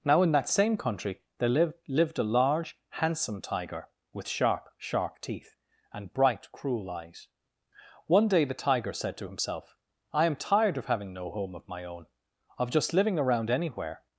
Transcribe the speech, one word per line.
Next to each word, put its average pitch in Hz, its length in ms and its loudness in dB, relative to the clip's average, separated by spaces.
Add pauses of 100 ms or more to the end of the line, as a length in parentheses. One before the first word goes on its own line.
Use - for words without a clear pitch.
Now 156 200 6
in 175 80 4
that 147 180 2
same 214 280 2
country 101 440 -4 (160)
there 120 120 2
lived 151 260 2 (120)
lived 143 300 2
a 110 160 0
large 135 460 2 (100)
handsome 156 500 -2
tiger, 90 480 -6 (260)
with 98 140 -6
sharp, - 500 0
sharp - 440 -4
teeth - 340 -10 (380)
and 101 200 -10
bright, 131 380 2
cruel 113 380 -4
eyes. 85 380 -10 (800)
One 208 200 6
day 180 180 4
the 127 80 -6
tiger 120 400 0
said 98 240 -4
to 101 100 -8
himself, 90 500 -8 (380)
"I 151 120 2
am 156 100 0
tired 202 420 2
of 120 80 -6
having 101 260 -2
no 90 200 -8
home 92 220 -4
of 87 140 -12
my 90 160 -8
own, 87 220 -10 (520)
of 123 120 -2
just 151 240 0
living 190 260 2
around 120 300 0
anywhere! 120 540 -4 (140)